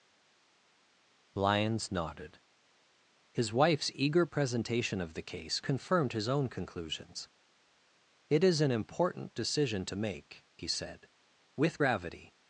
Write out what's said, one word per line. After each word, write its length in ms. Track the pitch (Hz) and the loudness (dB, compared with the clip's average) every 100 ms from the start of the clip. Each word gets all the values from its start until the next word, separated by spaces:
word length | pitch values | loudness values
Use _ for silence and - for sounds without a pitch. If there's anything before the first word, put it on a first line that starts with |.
| _ _ _ _ _ _ _ _ _ _ _ _ _ | _ _ _ _ _ _ _ _ _ _ _ _ _
Lyons 560 | 101 98 104 107 110 - | 2 4 4 2 0 -2
nodded. 480 | 92 80 76 - - _ _ _ _ _ _ _ _ _ | -2 -2 -6 -16 -18 _ _ _ _ _ _ _ _ _
His 200 | - 110 | -2 0
wife's 380 | 113 160 151 - | 4 4 4 -2
eager 320 | - 139 165 170 | -2 2 4 2
presentation 760 | - 139 120 110 117 113 101 | 0 0 0 0 -2 0 -2
of 140 | 85 | -4
the 80 | 82 | -8
case 380 | - 90 80 - | -10 -12 -6 -4
confirmed 520 | - 135 - 180 127 | -2 -2 0 2 2
his 160 | 117 104 | 0 0
own 220 | 139 131 | 0 0
conclusions. 800 | - 87 90 80 - - - - _ _ _ _ _ _ _ _ _ _ | -4 -8 -8 -8 -10 -10 -14 -16 _ _ _ _ _ _ _ _ _ _
"It 140 | 151 | 4
is 180 | 185 156 | 4 4
an 120 | 147 | 2
important 600 | 117 101 - 175 135 135 | 2 -2 0 -2 -2 -8
decision 500 | - 110 - 139 104 | -6 -4 0 0 -2
to 100 | 90 | -4
make," 500 | 95 107 92 - - _ - | -4 -4 -6 -14 -20 _ -12
he 100 | - | -6
said, 400 | - 87 - - _ _ _ _ | -6 -6 -12 -20 _ _ _ _
with 260 | - 160 - | -2 -2 2
gravity. 600 | 139 107 87 - - _ | 2 2 -2 -10 -18 _